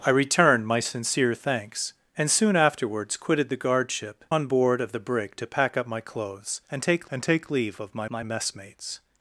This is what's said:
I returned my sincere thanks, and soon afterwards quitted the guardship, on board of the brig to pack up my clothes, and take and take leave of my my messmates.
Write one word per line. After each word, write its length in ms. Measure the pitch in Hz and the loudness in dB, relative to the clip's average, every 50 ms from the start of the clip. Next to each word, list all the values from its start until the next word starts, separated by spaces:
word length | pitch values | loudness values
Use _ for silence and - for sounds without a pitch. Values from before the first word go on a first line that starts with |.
| - | 2
I 60 | 143 | 4
returned 560 | 131 135 139 139 - - 175 151 131 113 107 | 4 4 2 2 4 6 6 6 6 6 4
my 140 | 110 117 117 | 0 0 0
sincere 560 | 117 - - 123 117 - - 147 131 120 117 | 0 -4 -6 -6 -6 -4 0 2 2 2 0
thanks, 580 | - - 143 135 113 101 107 - - - - _ _ _ _ _ | -2 -2 -2 -2 -2 -4 -8 -10 -8 -8 -8 _ _ _ _ _
and 120 | - 151 151 | -4 0 0
soon 260 | - - 220 214 196 | 2 2 4 4 6
afterwards 640 | 170 156 147 - - 135 107 107 107 104 - - | 6 4 4 4 0 -4 -4 -4 -6 -6 -6 -8
quitted 320 | - - - 165 147 139 120 | -8 0 0 0 0 2 -2
the 60 | 135 | -4
guardship, 680 | 123 - 127 127 127 127 - - - - 104 104 _ - _ | -4 0 2 2 2 0 -2 -6 -8 -8 -12 -14 _ -4 _
on 180 | 160 156 147 | -2 -2 0
board 360 | 127 135 131 127 123 123 120 | 2 4 4 4 4 4 2
of 100 | 123 101 | -2 -4
the 80 | 120 113 | -6 -8
brig 360 | 98 - 123 117 104 98 - | -6 -2 -2 -2 -2 -4 -8
to 100 | - 123 | -12 -12
pack 320 | - - 139 135 127 - | -4 0 0 0 0 0
up 80 | 127 120 | -4 -4
my 140 | 123 113 113 | -4 -8 -10
clothes, 640 | - - - 117 107 98 98 98 101 - - - _ _ | -10 -8 -8 -8 -6 -6 -8 -12 -10 -10 -10 -10 _ _
and 120 | 143 135 | -10 -4
take 280 | - - 170 165 - - | 0 0 0 0 0 -8
and 120 | 139 131 | -10 -6
take 300 | 123 - 165 160 - - | 0 0 0 0 0 -2
leave 280 | 151 131 117 104 92 - | -2 -2 -2 -2 -6 -10
of 160 | 107 98 _ | -14 -10 _
my 140 | 113 107 110 | -8 -8 -6
my 140 | 117 113 | -8 -8
messmates. 760 | 113 110 113 110 - - - 107 98 101 - _ - - - - _ _ _ _ | -8 -6 -6 -6 -6 -6 -8 -10 -18 -20 -20 _ -14 -14 -14 -14 _ _ _ _